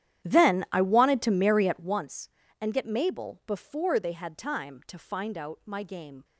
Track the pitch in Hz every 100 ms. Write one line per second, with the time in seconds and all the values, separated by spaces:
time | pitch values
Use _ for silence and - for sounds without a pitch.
0 | _ _ 170 269 302 180 - 185 190 226
1 | 262 269 - 185 196 214 185 - 170 202
2 | 143 - - _ _ _ 214 220 - 220
3 | 359 196 101 180 - 202 - 294 359 254
4 | 175 170 170 156 269 269 143 135 - 165
5 | - 185 214 175 151 - - 202 196 185
6 | 151 135 _